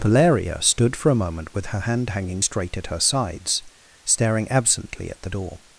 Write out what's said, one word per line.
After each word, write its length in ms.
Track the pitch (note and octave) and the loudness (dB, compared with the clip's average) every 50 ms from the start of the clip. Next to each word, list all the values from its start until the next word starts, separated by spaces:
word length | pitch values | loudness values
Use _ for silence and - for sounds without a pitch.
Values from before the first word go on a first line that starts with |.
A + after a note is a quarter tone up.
Valeria 580 | - G#2 A2 C3+ D#3+ F3 D3 G2+ F2+ F2 - - | 4 6 6 8 8 6 6 4 0 -4 -6 0
stood 340 | - - - - A#2 A#2+ C3 | 2 0 4 4 2 2 2
for 160 | - - D#3 | 2 2 2
a 40 | C3+ | 2
moment 380 | A2+ F#2+ F2 D#2+ D#2+ D#2+ - - | 2 0 -2 -4 -8 -10 -6 -6
with 140 | G2+ F#2 | -6 -6
her 140 | - - G2+ | -4 -6 -4
hand 280 | F#2+ A#2 A#2 A#2+ B2 A2+ | -2 -2 -2 -2 -2 -2
hanging 340 | F#2+ G2 F#2+ F2+ F2+ F#2+ | -4 -4 -4 -4 -4 -4
straight 380 | G2 - - G#2 F#2 F2 - | -4 -2 -2 -4 -4 -4 -6
at 100 | F#2+ - | -6 -6
her 120 | - E2+ E2 | -6 -4 -2
sides, 640 | - - - C3+ A#2+ F2 D#2 - - - - - - - _ _ _ _ _ _ _ | 0 0 0 0 -2 -4 -6 -8 -6 -6 -6 -6 -6 -12 _ _ _ _ _ _ _
staring 420 | - - - A#2+ A2 A2 A2 A2 - | -2 2 2 2 2 2 0 0 2
absently 600 | B2+ C3 A#2 - - - - - - - F#2 E2+ | 0 2 2 2 0 0 -2 -12 -10 -10 -10 -10
at 140 | - _ | -10 _
the 80 | - F#2+ | -8 -6
door. 320 | F#2 G2 F#2+ E2+ - - _ _ _ | -6 -6 -6 -8 -10 -14 _ _ _